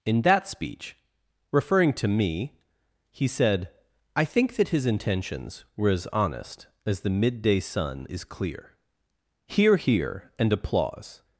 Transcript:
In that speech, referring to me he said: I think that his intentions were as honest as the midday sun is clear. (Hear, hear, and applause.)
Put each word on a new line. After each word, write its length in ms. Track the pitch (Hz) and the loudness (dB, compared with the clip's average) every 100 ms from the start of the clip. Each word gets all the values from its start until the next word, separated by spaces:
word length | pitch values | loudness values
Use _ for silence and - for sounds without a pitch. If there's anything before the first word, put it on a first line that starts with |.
In 200 | - 113 | 2 2
that 240 | 143 190 - | 4 2 0
speech, 500 | - 69 - - - _ _ _ _ _ | -10 -10 -10 -18 -20 _ _ _ _ _
referring 420 | 143 - 190 170 | 0 2 4 4
to 120 | - 104 | 2 0
me 500 | 107 95 82 131 _ _ _ _ _ _ | 0 0 -2 -8 _ _ _ _ _ _
he 140 | - 131 | -4 -4
said: 420 | - 117 98 90 _ _ _ _ | 2 2 2 -4 _ _ _ _
I 100 | - | -4
think 320 | 156 240 254 | 0 0 0
that 140 | - 196 | 0 0
his 180 | 156 127 | 2 0
intentions 800 | 107 - 92 - 71 62 - _ | 0 -2 -4 -4 -10 -10 -16 _
were 140 | - 104 | -2 0
as 180 | 92 - | 0 -2
honest 580 | 107 98 62 - - - _ | 0 0 -2 -12 -20 -20 _
as 160 | - 98 | -4 -2
the 100 | 104 | 0
midday 500 | 95 117 120 107 98 | 0 0 0 0 0
sun 440 | - 101 73 67 65 | 0 -6 -4 -6 -10
is 160 | 90 | -10
clear. 540 | - - 95 - - _ _ _ _ _ _ _ _ | -12 -6 -6 -6 -16 _ _ _ _ _ _ _ _
(Hear, 300 | - 214 190 | 2 4 4
hear, 580 | - 107 65 90 - - | 4 2 0 -8 -16 -2
and 140 | 110 | 0
applause.) 680 | 104 - 95 69 - - - _ | 0 0 0 0 -6 -18 -20 _